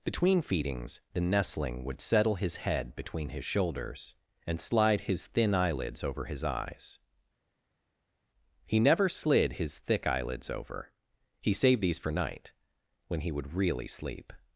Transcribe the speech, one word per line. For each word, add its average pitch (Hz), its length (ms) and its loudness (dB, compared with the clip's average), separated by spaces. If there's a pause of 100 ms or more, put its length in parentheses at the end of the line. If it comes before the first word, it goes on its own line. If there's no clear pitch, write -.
Between 180 380 2
feedings 69 580 -2 (140)
the 90 80 0
nestling 80 640 0
would 65 180 -4
settle 107 340 4
his 85 220 0
head 65 380 -2
between 78 340 -6
his 67 160 -6
shoulders, 67 720 -4 (320)
and 82 120 -2
slide 107 420 4
his - 260 0
thin 107 260 2
eyelids 71 500 0
over 67 220 -4
his 71 180 -6
eyes. 60 540 -4 (1700)
He 110 120 2
never 170 300 4
slid 101 440 4
his - 260 -2
thick - 260 -2
eyelids 64 460 -2
over. 52 400 -8 (500)
He 107 120 2
saved 127 280 4
these 90 180 2
for - 140 -4
night, 76 400 -4 (560)
when 80 140 -2
he 82 100 -4
would 71 220 -6
really 78 340 0
sleep. - 480 -6 (240)